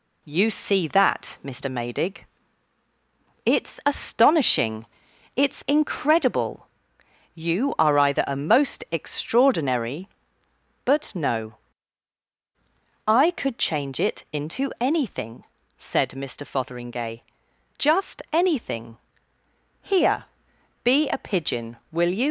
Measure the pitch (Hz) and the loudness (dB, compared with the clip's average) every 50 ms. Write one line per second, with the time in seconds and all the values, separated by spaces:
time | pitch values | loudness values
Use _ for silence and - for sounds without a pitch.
0 | _ _ _ _ _ 151 147 170 208 226 214 - - - 202 196 170 151 - 190 | _ _ _ _ _ -4 0 2 2 2 0 -2 -2 0 0 0 0 2 4 4
1 | 196 156 - - - - - - - 139 131 - - 131 131 127 120 120 117 139 | 4 4 0 -4 -10 -12 -14 -12 -12 -10 -10 -6 -6 -6 -4 -4 -6 -4 -4 -4
2 | 160 190 196 - - _ _ _ _ _ _ _ _ _ _ _ _ _ _ _ | -4 -4 -6 -12 -20 _ _ _ _ _ _ _ _ _ _ _ _ _ _ _
3 | _ _ _ _ _ _ _ _ _ 226 285 277 - - - - - 285 285 - | _ _ _ _ _ _ _ _ _ 2 2 2 0 -4 -8 -2 -2 -2 -2 -2
4 | - - - - 226 202 233 311 - - - 160 123 110 110 110 113 _ _ _ | -4 -6 2 4 4 6 6 4 2 2 2 2 0 -2 -4 -8 -10 _ _ _
5 | _ _ _ _ _ _ _ - 294 277 - - - - 294 302 294 - - - | _ _ _ _ _ _ _ 0 0 0 -2 -6 -2 2 2 2 2 0 -4 -4
6 | - 285 311 339 - 240 - 131 117 110 - - - _ _ _ _ _ _ _ | 2 2 2 4 4 2 0 0 -2 -2 -6 -10 -18 _ _ _ _ _ _ _
7 | _ _ _ _ _ _ _ 160 156 170 165 196 262 285 - - 160 151 147 143 | _ _ _ _ _ _ _ -6 -2 -2 0 0 0 -2 0 2 2 4 4 4
8 | 143 143 139 - - - 139 139 143 165 214 269 285 - - - - _ - 160 | 4 4 2 0 -2 0 -2 -4 2 4 4 4 4 2 -2 -6 -6 _ -6 -6
9 | - - - - - - - 240 262 277 220 180 143 135 127 120 117 117 135 170 | -4 -4 -6 -6 -4 2 4 4 4 4 2 2 0 0 0 0 -2 -4 -6 -8
10 | 190 _ _ _ _ _ _ _ _ _ _ _ _ _ _ _ _ - 285 302 | -10 _ _ _ _ _ _ _ _ _ _ _ _ _ _ _ _ 0 0 0
11 | - - - 180 151 131 117 113 110 110 110 _ _ _ _ _ _ _ _ _ | 0 -6 -6 -2 -2 0 0 -2 -4 -8 -14 _ _ _ _ _ _ _ _ _
12 | _ _ _ _ _ _ _ _ _ _ _ _ _ _ _ _ _ _ _ _ | _ _ _ _ _ _ _ _ _ _ _ _ _ _ _ _ _ _ _ _
13 | _ - 214 247 294 349 - - - 277 233 - - - 170 147 143 139 135 - | _ 2 4 4 4 2 0 -2 -4 -4 -2 -2 -4 -2 -2 -2 -4 -4 -2 -2
14 | 175 214 - - - _ - 147 147 165 - - 269 262 - _ 240 269 320 339 | -2 -2 -2 -6 -14 _ -6 -6 -4 -4 -4 -4 -4 -4 -2 _ -2 0 0 0
15 | 269 - _ - 113 113 113 - - _ _ _ _ _ _ _ - - - 160 | -2 -2 _ -8 -8 -8 -10 -16 -18 _ _ _ _ _ _ _ -12 -2 -2 -2
16 | 135 127 - 135 139 131 - - 143 - - 139 127 - 127 123 120 123 120 123 | -2 -2 -4 -10 -8 -8 -8 -10 -12 -6 -4 -4 -4 -4 -8 -10 -10 -8 -8 -6
17 | 117 113 117 117 _ _ _ _ _ _ _ _ _ _ _ - - 285 320 370 | -6 -6 -8 -10 _ _ _ _ _ _ _ _ _ _ _ -2 2 2 2 2
18 | - - - - - _ - 330 359 370 320 233 - - 117 113 113 117 113 _ | 0 -4 -8 -10 -8 _ 0 2 2 2 0 -2 -2 -6 -6 -6 -8 -14 -18 _
19 | _ _ _ _ _ _ _ _ _ _ _ _ _ _ _ _ _ - 392 370 | _ _ _ _ _ _ _ _ _ _ _ _ _ _ _ _ _ 0 2 4
20 | 277 160 113 - - _ _ _ _ _ _ _ _ _ _ _ _ 247 262 285 | 4 2 2 0 -4 _ _ _ _ _ _ _ _ _ _ _ _ 2 2 2
21 | 311 - - - - - - 175 160 - - 117 117 113 120 - _ _ 156 165 | 2 0 -2 -6 -4 -2 -2 0 0 0 -4 -4 -6 -8 -12 -14 _ _ -2 0
22 | 170 175 185 202 247 294 | 0 2 2 0 0 0